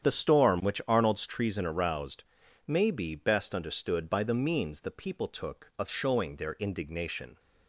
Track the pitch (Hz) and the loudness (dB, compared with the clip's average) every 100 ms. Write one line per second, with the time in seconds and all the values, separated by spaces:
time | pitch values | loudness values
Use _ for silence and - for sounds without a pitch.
0 | - - - 151 123 90 98 98 - 113 | 4 2 6 6 6 4 0 -2 2 4
1 | 110 104 - - 117 101 87 80 87 78 | 4 2 -4 -2 -2 0 -2 0 0 0
2 | 69 - _ _ _ _ - 160 220 135 | -6 -12 _ _ _ _ -4 0 0 0
3 | 82 78 - 104 - 95 80 - - 85 | -6 -2 2 2 0 -4 -4 -4 -2 -2
4 | 82 98 107 120 143 165 80 78 - - | 0 0 2 0 0 -2 -4 -6 -10 -8
5 | 190 - 110 - 78 - - - 98 - | -10 -6 -6 -4 -8 -10 -16 -8 -6 -2
6 | 139 123 82 73 78 - 101 90 76 82 | 0 0 0 -4 -6 -4 -4 -4 -4 -4
7 | 85 - 64 - _ _ | -4 -6 -12 -18 _ _